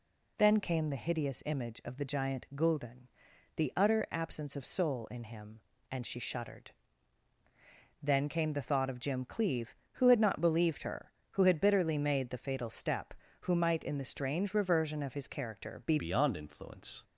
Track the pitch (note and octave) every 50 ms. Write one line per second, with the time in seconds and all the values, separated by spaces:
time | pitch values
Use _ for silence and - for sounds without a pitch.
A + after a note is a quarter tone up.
0 | _ _ _ _ _ _ _ - G#3 G#3 G#3+ G#3+ - - E3+ D#3+ D#3+ D3+ C#3+ B2
1 | - - B2+ D#3+ D3 C#3 C3+ - - - D#3 C3+ B2 A#2 A2+ - _ - B2+ B2+
2 | C#3+ C3+ - C#3 C3+ C3+ C3+ B2+ - _ C#3+ C#3 D#3+ E3 D#3+ C#3+ - A#2 B2 B2+
3 | B2 _ _ _ - - - - _ _ _ - D#3+ - - - G3 G#3+ A3 A3
4 | - - - E3 E3 - - - D3+ C#3 - C#3+ - - - - F3 D#3 C3+ A#2+
5 | A2+ - A#2+ A#2+ A#2 G#2 A#2 G#2+ G#2+ G#2+ A2 A2 _ _ _ _ _ _ C#3 B2+
6 | A#2+ - - B2+ - - - B2 A#2+ A#2 A2 G#2+ - - _ _ _ _ _ _
7 | _ _ _ _ _ _ _ _ _ _ _ _ - - - - - _ _ _
8 | D3 C#3+ C#3 C3+ C#3+ D3 - E3+ D#3+ D#3 C#3+ C#3+ - - D3 C3+ C3 C3 B2+ B2
9 | - D3 C3 B2+ B2+ - - - A3+ F#3 C3+ A#2+ A#2 - - _ _ _ _ -
10 | B3+ B3 B3 G#3+ A3 G3 - - E3 E3+ D#3+ E3 F3 E3+ D#3 - - A2 D2+ -
11 | - _ _ _ _ _ - - F#3 F#3 F3 D3+ G3 G#3 G3+ G3 F3 D#3+ D#3 D3
12 | D3 D3 C#3+ C#3 C3 B2 - A#2+ - C#3 C3+ C3 B2 A2+ - - - D#3+ C3+ G#2
13 | - _ - - - - _ _ - - F3 E3+ E3+ E3 E3+ D#3+ - - D3 C#3
14 | C3+ - - - C#3 C3 D3 E3+ G3+ G3 - G#3+ G3 E3+ F3 D#3+ D#3+ D3 D3+ D3+
15 | C#3+ C3+ - C#3+ C3+ - - - B2+ A2+ G#2+ _ - G#2+ F#2+ G2+ A#2 - D#3 D3+
16 | E2+ E2 F2 A2+ D3 C#3 G2 D#3 D2+ D2 - - - - - - - - - -
17 | - _ _